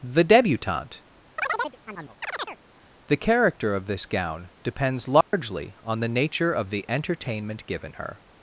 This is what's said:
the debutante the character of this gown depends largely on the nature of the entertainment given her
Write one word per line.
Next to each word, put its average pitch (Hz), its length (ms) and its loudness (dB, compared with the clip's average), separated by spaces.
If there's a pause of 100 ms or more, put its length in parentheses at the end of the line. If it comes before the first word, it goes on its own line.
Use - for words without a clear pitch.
the 127 200 4
debutante 170 800 4 (2000)
the 147 100 2
character 214 560 2
of 98 140 -2
this 101 200 -4
gown 87 440 -4 (140)
depends 131 420 -2
largely 127 800 2
on 110 160 -2
the 117 80 0
nature 151 440 0
of 101 180 -2
the 104 180 -4
entertainment 113 760 -6
given - 280 -8
her - 280 -12 (220)